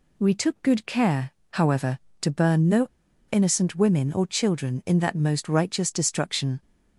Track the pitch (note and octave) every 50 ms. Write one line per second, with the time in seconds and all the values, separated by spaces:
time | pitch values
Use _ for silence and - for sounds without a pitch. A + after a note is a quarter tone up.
0 | _ _ _ _ G3+ G3 G3 - - D#4+ - _ - C4+ B3+ A3 - - - A#3
1 | B3 F#3+ D3 C3+ C3 C3+ _ _ _ _ - - E3+ D3 C#3 C#3 C#3 C3 C3 -
2 | _ - - _ - D#3+ C#3+ - E3 E3 E3 D#3+ D#3+ E3+ G3 A3+ B3+ - _ _
3 | _ _ _ _ _ _ - G#3 G3 F3 - - F#3+ E3+ - E3 G#3 G#3+ F3+ D3
4 | C3 C#3 D#3+ F#3+ F#3+ - - - - G#3 E3+ C#3 C3+ C3 B2+ B2+ _ - F3 F3
5 | F3 E3+ - D#3+ D3+ D3+ D3+ D3 - - D#3 D#3 E3+ F3+ - - F3+ - - -
6 | D#3 - - - D3 - - - C#3 C3+ C3 C3+ _ _ _ _ _ _ _